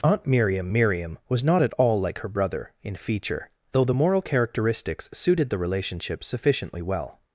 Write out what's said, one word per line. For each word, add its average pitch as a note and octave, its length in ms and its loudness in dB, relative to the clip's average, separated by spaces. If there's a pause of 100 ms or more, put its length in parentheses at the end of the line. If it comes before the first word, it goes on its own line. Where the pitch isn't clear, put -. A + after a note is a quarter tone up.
Aunt E3+ 220 2
Miriam G2 480 2
Miriam F2+ 560 0
was B2 160 0
not E3+ 180 4
at - 140 2
all A2+ 260 4
like F#2 200 -2
her G#2+ 80 -10
brother, F#2+ 420 -2 (140)
in G2+ 100 -6
feature, - 560 -4 (220)
though C3 120 4
the B2 120 2
moral F3 260 2
characteristics A2+ 920 -2
suited E3 340 2
the G#2 100 -2
relationship F2+ 640 -4
sufficiently - 600 -2
well. E2 400 -6 (120)